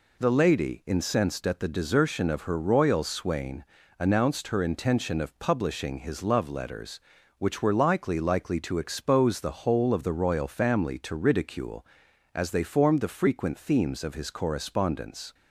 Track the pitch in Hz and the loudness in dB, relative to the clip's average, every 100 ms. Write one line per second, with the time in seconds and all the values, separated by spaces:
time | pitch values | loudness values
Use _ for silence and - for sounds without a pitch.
0 | _ _ 123 127 170 127 69 - - 92 | _ _ 2 6 6 4 0 -4 0 0
1 | - 117 95 - 92 90 87 87 78 123 | 2 2 2 0 -4 -2 -4 -4 0 2
2 | 151 - 87 76 - 82 82 127 151 90 | 2 0 -2 -2 -4 -4 2 4 4 2
3 | 76 - 90 78 65 71 - _ _ _ | -2 -6 -4 -4 -4 -10 -14 _ _ _
4 | 92 104 123 - - 107 85 82 127 123 | 2 4 2 -2 -4 -2 0 0 0 0
5 | - 80 73 _ - 147 90 - 71 67 | 0 -4 -4 _ -2 0 -2 -4 -8 -6
6 | 73 76 95 117 73 69 62 58 57 - | -8 -6 0 0 0 -8 -8 -10 -12 -16
7 | _ _ _ _ 98 - 107 104 151 185 | _ _ _ _ -2 0 0 4 2 2
8 | - 80 82 92 - 85 - 87 - - | -2 -2 2 0 0 -4 -2 -4 -4 -6
9 | - 135 127 98 80 - - 117 123 101 | 2 4 4 0 -8 -4 0 2 2 0
10 | 82 80 90 82 69 - 120 117 76 65 | 0 0 0 0 -2 -2 0 2 0 -4
11 | - 78 127 101 78 - 60 55 _ _ | -8 0 2 2 -2 -8 -8 -10 _ _
12 | _ _ _ - 90 90 85 143 147 156 | _ _ _ -6 -2 -2 0 4 4 4
13 | 107 - 156 - 90 69 - 143 78 67 | 0 0 0 2 -4 -4 0 2 2 -2
14 | 80 71 73 - 85 73 - 107 95 67 | -6 -6 -10 -4 -4 -2 -4 0 0 -2
15 | 55 - - _ _ | -6 -12 -16 _ _